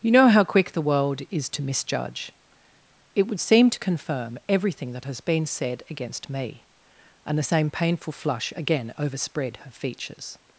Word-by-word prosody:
You 230 - +2
know 255 +2 +10
how 215 -3 +9
quick 190 -1 +3
the 165 - -2
world 140 -2 +1
is 155 -8 -3
to 150 - -4
misjudge. 115 - -3 0.8
It 195 0 +3
would 210 -6 -5
seem 235 +6 +8
to - - -2
confirm 135 -9 -4
everything 190 -10 0
that 125 +1 -11
has 135 -3 -7
been 160 -2 0
said 125 -5 -4
against 130 -6 -8
me," 135 -4 -7 0.6
and 150 +1 -2
the 155 - +1
same 155 0 +2
painful 165 -1 -2
flush 135 -8 -3
again 150 -8 -1
overspread 135 -3 -4
her 135 - -17
features. 125 +1 -9
150 Hz, 170 wpm, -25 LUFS, 130-170 Hz, 0.8 s, know